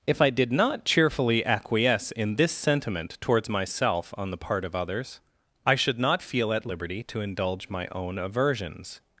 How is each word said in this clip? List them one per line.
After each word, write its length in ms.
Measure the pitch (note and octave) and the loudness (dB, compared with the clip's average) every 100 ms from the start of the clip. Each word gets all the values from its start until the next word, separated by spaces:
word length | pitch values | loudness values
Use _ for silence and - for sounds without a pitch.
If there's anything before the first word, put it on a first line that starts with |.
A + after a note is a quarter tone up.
| - | 0
If 140 | D3 | 4
I 80 | C#3+ | 4
did 220 | B2 B2 | 4 2
not 340 | C#3 A#3+ - | 4 2 0
cheerfully 600 | - - D#3 - A#2+ A2+ | 2 4 4 4 2 4
acquiesce 640 | A2+ G#2+ - A2 B2 G#2+ - | 4 0 2 2 4 2 -2
in 240 | - G#2+ | -4 -2
this 160 | G#2+ E3 | 2 0
sentiment 680 | - - C#3+ A#2+ F2 D#2+ - | 2 0 0 0 -6 -6 -6
towards 280 | - A2+ A2 | 2 2 2
myself 640 | G#2 F#2 - B2 F2 - - | -2 -2 0 0 0 -4 -8
on 140 | F#2+ | -6
the 60 | F2+ | -6
part 280 | - G2+ | -4 -2
of 100 | F2+ | -2
others, 440 | F2+ F2 G#2 C3 - _ _ _ _ | -4 -4 -4 -8 -16 _ _ _ _
I 100 | B2+ | 0
should 240 | C3+ - A#2+ | 2 2 0
not 240 | B2+ F3 | 0 0
feel 280 | - B2+ A2 | -2 -2 0
at 120 | A2 | 0
liberty 380 | - F2 E2+ F#2+ | -2 -6 -6 -6
to 180 | - A2+ | -6 -6
indulge 480 | G#2 F#2+ F#2 F#2 - | -4 -2 -2 -4 -6
my 180 | F#2+ F2+ | -6 -6
own 260 | F#2 F2+ F#2+ | -6 -6 -4
aversions. 840 | F#2+ A2+ C#3+ A#2+ E2+ E2+ F2+ - _ _ | -4 0 0 0 -6 -10 -16 -18 _ _